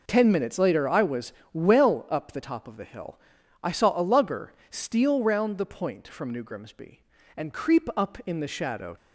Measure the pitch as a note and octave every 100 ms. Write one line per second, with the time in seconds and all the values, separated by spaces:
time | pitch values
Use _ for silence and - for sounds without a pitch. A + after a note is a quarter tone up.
0 | - A#3+ A#3 F3+ A#2+ - F#3 D#3 C#3 F3+
1 | F#3+ B2+ - - _ D#3+ E3+ A#3+ C4+ C3+
2 | - D3 - C#3 - A#2+ - A2 F#2+ A2
3 | D#2 - _ _ _ _ F3 - G#3+ F3
4 | F3+ B3+ A3 A2+ - _ _ - - A3+
5 | C#4 C#4 A3 G#3 G#3+ G3 G3 - E3 G2+
6 | - - C3 A#2+ A#2 G#2+ A2 - - _
7 | _ _ _ - D#3+ - - E4 C#4+ A3+
8 | G3 - - E3 C#3+ - D3 G#2+ F2+ E2+
9 | _